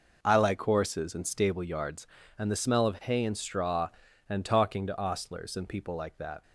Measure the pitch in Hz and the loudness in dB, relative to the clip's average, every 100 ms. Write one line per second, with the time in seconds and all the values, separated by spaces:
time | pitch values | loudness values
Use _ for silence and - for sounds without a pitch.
0 | _ _ - 110 104 95 - 104 98 - | _ _ 4 6 6 2 2 4 2 -2
1 | 82 85 85 - 101 90 87 78 73 76 | -4 -4 -6 0 2 2 -4 -4 -4 -8
2 | - - - - 104 104 127 120 113 87 | -18 -20 -20 -4 -2 0 2 4 4 0
3 | - 123 113 101 - 98 90 85 82 - | -2 0 0 -4 -4 -2 0 0 -2 -8
4 | _ _ _ 101 95 113 104 98 95 - | _ _ _ -4 2 4 4 0 -4 -4
5 | 98 90 - 85 85 95 90 101 90 82 | -4 -4 -8 -12 -8 -8 -6 -8 -6 -8
6 | 80 _ 78 73 _ | -8 _ -10 -10 _